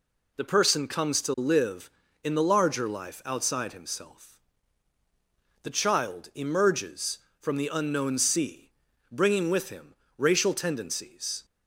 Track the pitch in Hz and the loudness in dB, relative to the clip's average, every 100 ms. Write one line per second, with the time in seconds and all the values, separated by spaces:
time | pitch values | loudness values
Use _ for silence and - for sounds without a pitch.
0 | _ _ _ - 135 196 175 151 135 - | _ _ _ -10 2 4 4 2 -2 -2
1 | 151 139 - 127 127 160 113 90 - _ | 0 -2 -2 -2 2 2 2 -6 -16 _
2 | _ _ 151 151 160 208 175 127 117 101 | _ _ -2 0 4 4 4 2 -4 -4
3 | 90 - 131 127 - 131 110 95 85 - | -8 -12 -6 -2 -2 -2 -4 -8 -10 -10
4 | - - - _ _ _ _ _ _ _ | -12 -20 -20 _ _ _ _ _ _ _
5 | _ _ _ _ _ _ 151 - 208 185 | _ _ _ _ _ _ -8 -2 2 2
6 | 113 90 - 147 139 170 202 151 95 71 | 0 -6 -12 -6 -2 4 4 4 -6 -8
7 | - - _ _ - 143 147 160 151 143 | -8 -8 _ _ -4 -2 -2 -2 -2 0
8 | 139 131 - 170 131 82 _ _ _ _ | 0 0 0 0 -2 -8 _ _ _ _
9 | _ 120 202 202 170 185 - 85 76 _ | _ 0 2 2 2 0 -2 -14 -18 _
10 | _ - 143 180 196 - 175 139 90 - | _ 0 2 4 2 0 -2 -4 -4 -8
11 | - - - - _ _ | -8 -10 -8 -8 _ _